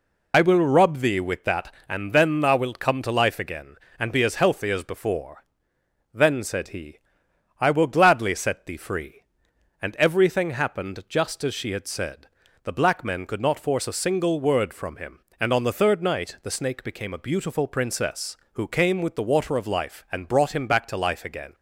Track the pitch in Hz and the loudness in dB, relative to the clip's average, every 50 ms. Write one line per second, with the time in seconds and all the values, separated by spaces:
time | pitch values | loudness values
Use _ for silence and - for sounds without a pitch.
0 | _ _ _ _ _ _ - 151 170 180 185 180 165 143 135 165 190 180 151 131 | _ _ _ _ _ _ 4 6 6 6 6 6 4 6 8 6 6 6 4 0
1 | 123 120 101 92 92 90 90 - _ 104 90 87 - - _ - _ - 98 98 | 0 0 0 0 0 -2 -4 -2 _ -2 -2 -2 -4 -8 _ -20 _ -8 -6 -6
2 | 101 101 107 147 165 160 151 151 151 139 139 127 127 127 120 - - 135 131 131 | -6 2 4 4 4 4 2 2 4 4 4 4 2 -2 -6 -2 0 0 0 0
3 | 127 117 120 120 117 113 - - 92 - 82 76 71 69 69 _ _ _ - - | -2 -2 2 2 2 2 0 -2 -8 -8 -10 -12 -12 -16 -20 _ _ _ -8 -6
4 | 123 117 113 131 120 110 - - 180 196 165 - - 104 101 92 85 - 95 - | -6 -2 2 2 2 2 2 4 2 2 2 2 -2 -2 -2 -2 -4 -8 -12 -4
5 | - 113 95 78 65 67 - - _ _ _ _ _ _ _ _ _ _ _ _ | -2 -2 -2 -2 -4 -10 -18 -20 _ _ _ _ _ _ _ _ _ _ _ _
6 | _ _ _ 107 143 156 143 127 104 - - 92 85 - - 90 78 76 78 _ | _ _ _ 2 2 2 2 0 -6 -4 -4 -6 -6 -6 -10 -12 -12 -14 -20 _
7 | _ _ _ _ _ _ _ _ _ _ _ _ 127 143 151 151 165 135 113 156 | _ _ _ _ _ _ _ _ _ _ _ _ 0 2 4 4 2 2 4 6
8 | 185 185 165 117 113 98 87 - - 110 92 _ _ - 87 76 - - 104 82 | 6 6 6 4 0 -2 -2 -2 -2 -4 -4 _ _ -14 -14 -14 -8 -6 -6 -6
9 | 73 67 - - _ _ _ _ _ _ _ _ _ _ _ _ - 98 107 - | -6 -8 -18 -20 _ _ _ _ _ _ _ _ _ _ _ _ -8 -8 0 2
10 | 151 165 160 190 190 175 - 196 180 170 131 127 147 - _ - 92 95 95 - | 2 2 4 4 2 4 2 -2 -4 -4 -4 -4 -4 -4 _ -6 -8 -8 -8 -10
11 | - _ - 156 160 - - _ - 135 - - - 110 95 98 - - - - | -14 _ -2 -2 -2 -2 -4 _ -6 -6 -6 -4 -6 -4 -6 -6 -6 -8 -6 -6
12 | 95 76 65 _ - _ _ _ _ _ _ _ _ - 85 - 151 180 170 - | -6 -6 -8 _ -20 _ _ _ _ _ _ _ _ -8 -2 0 0 0 0 0
13 | - 104 92 90 92 - 107 101 113 147 151 - - 147 139 123 - - - - | -4 -6 -6 -6 -6 -8 -6 -2 0 -2 -2 -2 -2 -2 -2 -2 -2 -6 -6 -4
14 | - 175 190 185 170 170 165 151 135 147 143 123 107 87 - - - 87 76 - | -4 -2 -2 0 0 0 -2 0 0 2 2 2 0 -2 -6 -10 -10 -10 -8 -10
15 | 87 69 - _ _ _ _ _ 110 117 123 123 120 120 113 - 202 214 208 170 | -12 -14 -14 _ _ _ _ _ 0 2 2 2 2 0 0 2 2 2 2 2
16 | 175 180 160 104 87 - - - _ 101 - - 139 131 127 - - 117 - - | 0 -2 -2 -2 -4 -6 -10 -12 _ -8 -6 -4 -4 -6 -6 -6 -10 -12 -10 -8
17 | 110 98 90 87 - 117 160 190 - 170 - - 143 - - 131 127 117 - - | -10 -8 -8 -10 -6 -4 -4 -4 -4 -4 -2 -2 -4 -2 -2 -4 -2 -2 -2 -4
18 | 113 76 - - - - - _ _ _ _ - 110 - - 156 175 180 190 185 | -4 -4 -4 -8 -10 -10 -12 _ _ _ _ -6 -6 -2 0 2 2 2 2 0
19 | 170 165 _ - 107 104 139 156 143 - 151 123 98 107 101 87 80 - - - | -2 -4 _ -4 0 2 2 0 2 0 -4 -2 0 0 -2 -2 -2 -4 -10 -20
20 | _ _ - 92 90 - 120 135 147 - - 151 131 107 117 113 - - 110 95 | _ _ -8 -8 -4 2 2 2 2 2 0 -6 -4 0 0 -2 -2 -2 -6 -2
21 | 90 90 85 - - - - 80 71 69 _ _ | -2 -2 -2 -4 -8 -12 -12 -12 -14 -14 _ _